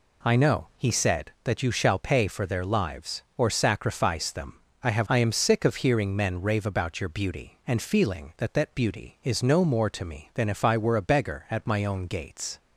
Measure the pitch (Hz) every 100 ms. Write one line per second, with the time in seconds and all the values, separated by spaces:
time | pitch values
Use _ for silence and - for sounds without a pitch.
0 | _ _ 120 120 147 92 - _ 123 -
1 | 113 82 - _ - 113 127 - 127 95
2 | - 139 98 - 92 90 92 110 85 71
3 | - - _ - 113 - 127 104 113 -
4 | 101 82 - - 69 - _ _ 123 110
5 | 107 127 117 - - 220 135 - 135 117
6 | 98 98 101 87 98 110 101 95 85 -
7 | 95 90 98 - 60 _ - 117 - 214
8 | 143 90 76 - 113 - 151 - 113 -
9 | 62 _ 135 110 123 160 175 117 104 -
10 | 87 73 - - 107 98 120 113 110 113
11 | 87 143 107 73 - 113 - 104 101 98
12 | 90 92 69 - - - _